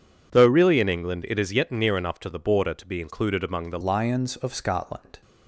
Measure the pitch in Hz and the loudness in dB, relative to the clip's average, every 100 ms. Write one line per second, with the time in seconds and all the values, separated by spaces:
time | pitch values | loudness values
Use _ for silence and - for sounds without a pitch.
0 | _ _ _ 123 123 143 185 147 98 87 | _ _ _ 6 6 6 4 4 2 0
1 | 87 87 - 107 95 107 - 120 110 95 | -4 -6 -4 -4 -2 -2 -2 0 0 0
2 | 90 - 95 82 104 101 85 80 87 87 | -2 -6 -10 -6 0 0 0 -4 -8 -8
3 | 82 - 107 95 - 87 85 87 92 101 | -8 -4 -2 -2 -4 -6 -6 -6 -2 -2
4 | 117 127 127 - 123 - - 90 - - | -2 -2 -6 -8 -10 -6 -4 -4 -6 -14
5 | _ - _ _ | _ -20 _ _